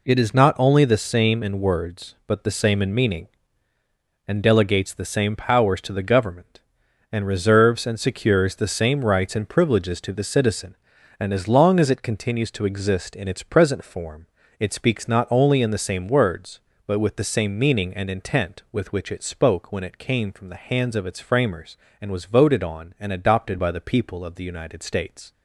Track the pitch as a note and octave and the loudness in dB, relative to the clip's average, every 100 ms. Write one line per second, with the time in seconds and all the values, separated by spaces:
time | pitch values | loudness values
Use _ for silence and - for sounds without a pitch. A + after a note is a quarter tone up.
0 | - B2+ A2+ C3 C#3+ - C3 C#3+ C#3 G#2+ | 2 2 2 4 4 4 4 4 4 2
1 | - A#2+ A2 A2+ G#2 G2 G2 E2+ F2 F2+ | 2 2 2 2 -4 -2 0 0 -4 -12
2 | - _ - G#2 A2 - G#2+ G2+ G2 G#2+ | -20 _ -6 -2 -2 0 0 2 0 0
3 | B2+ E2 F2 _ _ _ _ _ _ _ | 0 -2 -12 _ _ _ _ _ _ _
4 | _ _ - G2+ A2 A2 G#2 G2 F#2+ - | _ _ -6 0 4 4 4 0 -2 -8
5 | - A2 G2+ G#2+ - B2 G#2 F#2+ - G2 | -6 -2 -2 -4 0 2 2 -2 -6 -8
6 | F#2+ B2 G#2 F2+ - _ _ _ _ _ | 2 2 2 -12 -20 _ _ _ _ _
7 | _ G#2+ G2 F#2+ G2+ A2 A2+ A#2+ B2 A2+ | _ -4 -2 0 6 8 6 4 -6 -4
8 | C3+ - A2+ F#2+ F#2+ - G2+ - A2+ C#3+ | -4 0 2 4 2 -2 -6 0 0 0
9 | A2 F#2+ F#2+ A2 A2 - E3+ G#2+ F2+ F2 | 0 0 0 -4 -2 0 2 2 0 -8
10 | - G2+ G2 C#3+ B2 - F#2 - _ _ | -8 -8 -2 0 0 -2 -12 -20 _ _
11 | _ _ G#2 G2 F#2 B2+ E3+ F3+ C#3+ C3 | _ _ -4 -4 2 4 6 4 2 0
12 | - G#2 - A#2 A2+ - G#2 G2 G2 F#2 | -2 -6 -4 -4 -6 -4 -4 -2 -2 -2
13 | - - F#2+ F#2 - D#3+ D#3+ A#2+ - F#2 | -4 -10 -8 -8 0 4 4 0 -8 -12
14 | D#2+ D#2 E2+ _ _ _ G#2 - A#2 G#2 | -12 -14 -20 _ _ _ -6 0 0 0
15 | - A#2 A#2+ B2 C#3+ C#3 A2+ G#2 - F#2 | -2 -2 2 2 4 2 0 -2 -4 -6
16 | F#2 C#3 G2+ F2 - - _ _ - G#2 | 0 2 2 0 -14 -20 _ _ -4 -2
17 | G#2+ - G2+ - G#2 G2+ C#3+ A#2+ F2+ F#2+ | -2 -4 -4 -2 -4 0 0 0 -2 -6
18 | F#2+ F#2+ - C#3 E2+ - _ G#2 - G2 | -8 -8 -4 -4 -4 -10 _ -8 -6 -8
19 | - G2+ - - C#3 F2+ - G2+ F#2 _ | -8 -10 -12 0 0 0 -6 -10 -10 _
20 | - B2+ G#2 - F#2+ F2 - B2+ B2 A2+ | -6 -4 -4 -10 -18 -18 -6 -4 -2 -4
21 | F#2 - - B2 A#2+ D#2+ - - _ _ | -6 -12 -2 0 0 -4 -16 -20 _ _
22 | G2+ F#2 F2+ A#2 D3+ A#2 F2 D#2+ E2+ _ | -8 -8 2 4 4 4 -2 -8 -16 _
23 | G2+ F#2 G#2+ A2+ - F#2 F2+ F2 - B2+ | -8 -2 2 2 0 -4 -2 -4 -2 -2
24 | - F2+ F2+ E2+ F2+ E2+ D#2+ E2 - F#2+ | -2 -10 -12 -10 -12 -10 -12 -14 -6 -4
25 | - - - _ | -6 -14 -20 _